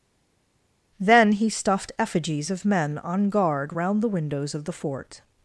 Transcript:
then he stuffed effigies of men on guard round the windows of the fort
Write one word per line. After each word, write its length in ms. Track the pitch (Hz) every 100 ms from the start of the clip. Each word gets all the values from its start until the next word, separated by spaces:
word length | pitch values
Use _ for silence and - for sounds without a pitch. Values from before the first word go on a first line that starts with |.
| _ _ _ _ _ _ _ _ _ _
then 320 | 196 233 208
he 180 | 208 220
stuffed 420 | - - 196 - -
effigies 540 | 220 180 160 151 151
of 140 | 185
men 340 | 208 196 147 147
on 320 | 170 185 202
guard 460 | 208 175 143 147
round 280 | 165 180 208
the 80 | 226
windows 440 | 190 151 143 147
of 100 | 156
the 80 | 151
fort 500 | - 160 135 - - _ _